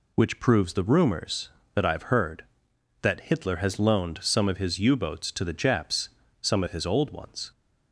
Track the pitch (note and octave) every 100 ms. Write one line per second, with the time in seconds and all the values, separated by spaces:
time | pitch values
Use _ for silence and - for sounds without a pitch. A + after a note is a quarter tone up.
0 | _ - A2+ - - A2 F2 - F#2 D#3+
1 | D#3 D#2+ - - - _ _ - F#2 D#2+
2 | - B2 D#2+ D#2+ - _ _ _ _ _
3 | G#2+ F2 - D#3+ F#2+ F2 G2 G2 G#2+ G#2
4 | F2 D#2 - A#2 G2+ F2+ F#2+ F2 A2 C#3
5 | D#2+ D#2+ - - F2 D#2+ C3+ G2+ - -
6 | - _ _ _ - G2+ F2 E2+ D#2+ A2+
7 | D3+ - - - - _ _ _ _